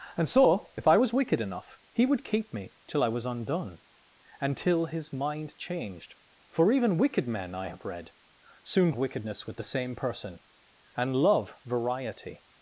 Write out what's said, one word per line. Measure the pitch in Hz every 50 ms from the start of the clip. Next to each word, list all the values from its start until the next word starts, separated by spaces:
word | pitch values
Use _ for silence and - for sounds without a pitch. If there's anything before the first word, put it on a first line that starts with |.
| - - -
And | - 165
so | - - 262 269 170 156 - - - _
if | - -
I | 156 165
was | 208 254 220 -
wicked | 262 262 - 165 120
enough, | 110 98 92 90 - - - - _ _
he | _ - 240
would | 254 285 - -
keep | - - 226 220 _ -
me | 104 95 - _ _ _
till | - - 147 131
I |
was | 117 113 120 110
undone, | 123 123 120 113 113 147 185 - 95 87 - _ _ _ _ _ _ _ _ _ - - -
and | 139 139 139
till | - - 180 175 165 165
his | 151 156 165 151 - -
mind | 131 139 147 151 156 156 147 -
changed; | - - - 175 170 123 101 92 82 - - - _ _ _ _ _ _
for | _ - - 165 202
even | 262 269 240 220 180
wicked | 160 240 294 - - 135
men, | 120 113 101 92 87 90
I | 92 95
have | 87 90 - -
read, | 104 90 87 82 - _ _ _ _ _ _ _ - - - _
soon | - - 190 180 170 143
wickedness | 113 135 123 - 127 107 107 104 - -
with | - 107
the | - 110
same | - - 135 127 123 123
person, | - - 123 113 - - 98 87 - _ _ _ _ _ _ _ _ _ _ _
and | - 123 135 131
love | 131 147 196 208 135 101 - - - _
variety. | 117 123 120 117 120 123 131 131 113 101 - - 90 - - _ _ _ _